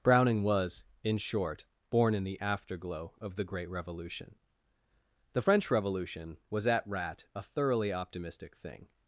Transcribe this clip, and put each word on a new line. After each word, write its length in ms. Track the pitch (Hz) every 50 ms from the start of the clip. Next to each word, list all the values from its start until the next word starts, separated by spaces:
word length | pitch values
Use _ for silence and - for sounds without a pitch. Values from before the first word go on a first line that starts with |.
| _
Browning 400 | 127 127 123 127 123 113 107 101
was, 400 | 104 104 98 92 90 - - - - - _ -
in 140 | 110 110
short, 480 | 107 - - - 107 92 80 76 - - _ _ _ _ _
born 260 | - 117 117 113 110
in 80 | 101 95
the 160 | 95 98 -
afterglow 720 | 101 101 104 98 _ - 95 85 92 90 85 78 82 - _ _
of 160 | 104 101 92
the 80 | 101 98
great 260 | 87 98 90 90 85
Revolution. 640 | 92 90 87 90 85 82 85 87 - - - - - _ _ _ _ _ _ _ _ _ _ _ _ _ _ _ _ _ _ _ _
The 80 | 127
French 300 | - 190 202 208 - -
Revolution 680 | 127 110 98 101 95 92 90 85 - 90 82 82 80 _ _ _
was 180 | 107 107 101
at 200 | 120 117 107 -
rat 380 | 104 98 92 87 85 85 - - _ _
a 60 | 101
thoroughly 500 | 95 _ _ 147 143 135 127 113 107 101
optimistic 640 | 92 90 90 _ - 90 85 82 - - 80 73 _
thing. 320 | _ - 82 60 50 - _ _ _ _